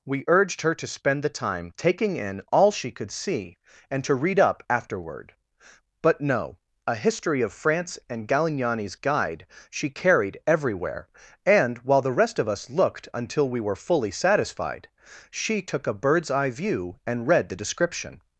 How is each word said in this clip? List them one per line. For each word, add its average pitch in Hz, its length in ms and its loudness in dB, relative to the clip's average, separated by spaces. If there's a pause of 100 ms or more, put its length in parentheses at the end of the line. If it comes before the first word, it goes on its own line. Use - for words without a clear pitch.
We 135 240 -4
urged 180 340 2
her 160 140 0
to 123 120 -10
spend 139 340 -2
the 143 140 -4
time 90 400 -4
taking 185 400 0
in 98 240 -4 (140)
all 190 180 8
she - 180 -8
could 104 200 -10
see 104 480 -6 (320)
and 135 160 -2
to 147 80 2
read 170 260 2
up 113 300 4
afterward; 87 640 -4 (680)
but 160 220 2
no, 113 340 -2 (320)
a 120 60 0
history 151 480 0
of 107 100 0
France 170 460 -2 (100)
and 113 180 -8
Galignani's 127 720 0
guide 104 500 -2 (240)
she - 200 -4
carried 135 560 2
everywhere, 123 640 -2 (340)
and, 135 360 4
while 135 200 4
the 127 160 0
rest 220 220 2
of 120 100 0
us 104 220 -4
looked 143 420 0
until 123 380 -2
we 123 100 -2
were 104 160 -2
fully 123 340 0
satisfied, 104 800 -2 (420)
she - 300 -4
took 160 260 -6
a 127 60 0
bird's 143 380 0
eye 139 200 0
view 117 540 -4
and 120 220 -4
read 123 240 4
the 95 60 -4
description. 107 680 -4 (200)